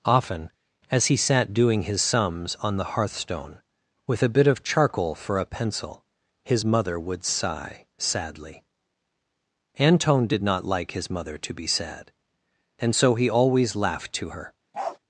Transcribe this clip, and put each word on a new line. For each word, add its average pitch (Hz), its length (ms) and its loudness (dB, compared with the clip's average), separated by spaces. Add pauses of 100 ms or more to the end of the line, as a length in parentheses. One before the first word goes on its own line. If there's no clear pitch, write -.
Often 98 440 2 (400)
as 127 160 2
he 147 100 4
sat 123 380 0
doing 113 300 4
his 95 180 -2
sums 85 600 -2
on 104 140 -2
the 95 220 -4
hearthstone, 82 640 -6 (460)
with 120 140 -2
a 127 80 2
bit 139 180 4
of 139 160 2
charcoal 87 520 0
for 98 240 -2
a 92 60 0
pencil, - 580 -6 (400)
his 110 220 0
mother 110 340 2
would 87 260 -6
sigh - 640 -6 (100)
sadly. 78 680 -8 (1160)
Antone 143 460 6
did 101 160 0
not 95 240 0
like 92 280 -2
his - 180 -6
mother 80 260 -6
to - 160 -10
be 80 140 -8
sad, - 440 -6 (680)
and 117 180 0
so 123 220 4
he 123 120 2
always 123 460 4
laughed 98 380 -2
to 82 180 -6
her. - 240 -14 (540)